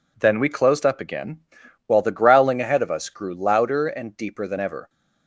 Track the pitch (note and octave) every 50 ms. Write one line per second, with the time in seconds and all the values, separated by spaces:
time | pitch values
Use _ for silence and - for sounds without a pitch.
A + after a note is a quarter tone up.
0 | _ _ _ _ - A2 G#2+ A2 C3+ D3 - - B2+ C3 D3 D3 - C#3 C3 -
1 | F2 D#2 - C#2+ C2+ B2+ D#3+ - _ _ _ _ - - _ _ _ - A2 G#2+
2 | G2+ A#2 G2 F#2+ A2 A#2+ B2+ C#3 C3+ C3 B2+ B2 B2 A2+ C#3+ C3+ A#2 E2+ E2 D#2
3 | - - _ - G#2 F#2 F2 F2+ F#2+ G2+ G#2 A2 A#2+ A#2+ C3+ D3 D3+ D#3 - B2+
4 | A#2+ A2 G2+ - A2+ G2+ - - G#2 F2+ G2 F#2+ G2 F#2 D#2 C2 - _ _ _
5 | _ _ _ _ _